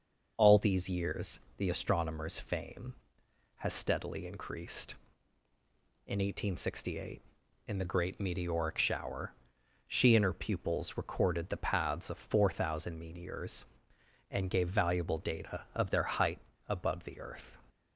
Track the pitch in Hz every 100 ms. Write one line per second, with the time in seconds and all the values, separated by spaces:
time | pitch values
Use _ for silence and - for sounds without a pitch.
0 | _ _ _ - 107 104 104 95 90 90
1 | 82 82 - - - - 98 82 - 87
2 | 82 80 78 - - 82 - - 123 -
3 | _ _ _ _ _ _ - - - 80
4 | 76 87 87 92 - - 85 - - -
5 | - _ _ _ _ _ _ _ _ _
6 | - 101 98 - 101 87 - - - 82
7 | 92 107 - _ _ _ - 98 87 92
8 | 90 - 98 87 87 82 80 - - 76
9 | 65 65 85 - _ _ _ _ _ -
10 | 127 113 98 85 - 95 90 82 82 -
11 | - - 95 85 85 85 - 92 78 78
12 | - 95 - 110 101 - 82 80 87 82
13 | 82 85 87 80 87 - - - _ _
14 | _ _ _ 120 92 95 90 101 87 90
15 | 85 80 85 82 90 - - - 104 90
16 | 82 - 87 80 - _ - 95 85 82
17 | - - - - - - - _ _